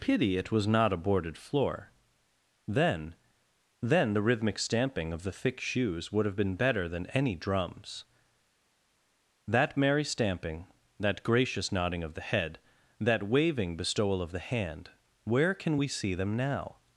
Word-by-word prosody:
Pity 270 - +3
it 95 +4 -3
was 110 -2 +3
not 110 0 +4
a 95 - 0
boarded 85 -3 -1
floor! - - -2 0.8
Then 80 +1 +1 0.7
Then 110 -2 +4
the 105 - +3
rhythmic 110 -2 +1
stamping 115 -9 0
of 85 - -7
the 95 - -5
thick 125 +7 -3
shoes 90 -9 -2
would 105 +1 +2
have 100 -2 -3
been 95 -3 0
better 125 -4 +2
than 85 +1 -6
any 135 -3 0
drums. 95 +1 -4 1.4
That 120 +9 +3
merry 140 +2 +4
stamping, 90 - -2 0.3
that 100 0 -1
gracious 115 -5 +2
nodding 90 -2 -1
of 80 -1 -9
the - - -10
head, - - -1 0.4
that 110 -2 +2
waving 120 - +2
bestowal 95 +2 0
of 85 -1 -6
the 90 - -6
hand, 80 - -5 0.3
where 145 - +3
can 165 -5 -1
we 140 -1 +1
see 105 -6 -2
them 95 +4 -2
now? 135 +2 -3
105 Hz, 155 wpm, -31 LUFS, 90-125 Hz, 1.4 s, not